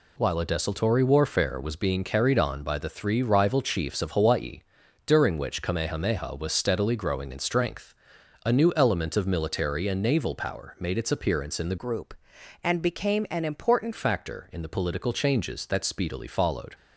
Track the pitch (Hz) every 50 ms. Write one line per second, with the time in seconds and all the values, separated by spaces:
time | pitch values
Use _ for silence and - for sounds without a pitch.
0 | _ _ _ - 117 98 85 82 85 - 82 85 - - 98 - 113 110 117 127
1 | 131 127 139 147 143 - - - 80 65 60 65 67 76 76 - 98 95 92 92
2 | 92 - - 107 117 135 135 117 80 71 67 71 73 73 73 76 76 78 - -
3 | - 104 107 120 131 113 104 101 101 101 123 135 - - - - 76 65 - -
4 | - 78 - - 104 113 123 101 58 62 - - _ _ _ _ _ _ _ _
5 | _ - 151 156 143 104 82 76 69 65 - - - - 87 82 80 80 82 80
6 | 80 104 113 87 - - 71 73 78 78 - - - 101 92 92 101 110 120 110
7 | 98 78 71 67 69 67 64 - - - - 127 123 - - - - - - _
8 | _ _ - - - _ _ _ _ 117 120 131 156 175 - 160 139 120 98 87
9 | 80 - - 107 92 95 92 82 78 76 - - 80 73 71 78 92 101 95 95
10 | 101 117 143 165 123 90 69 - - - - - - - - - 90 87 92 110
11 | 117 - 147 - - - 85 73 69 76 - - 82 85 95 90 - 123 117 101
12 | - _ - - _ _ - - - - - _ - 175 175 170 165 175 170 -
13 | 196 208 202 214 214 - - 170 160 156 151 - - - 240 - - 233 214 -
14 | - 117 101 - - - 57 50 - - - 85 80 - - 95 90 87 82 92
15 | - 127 117 - - 143 139 120 - - 62 - - - 95 98 - - - -
16 | 92 80 65 65 - - - - 90 85 71 58 - - - _ _ _ _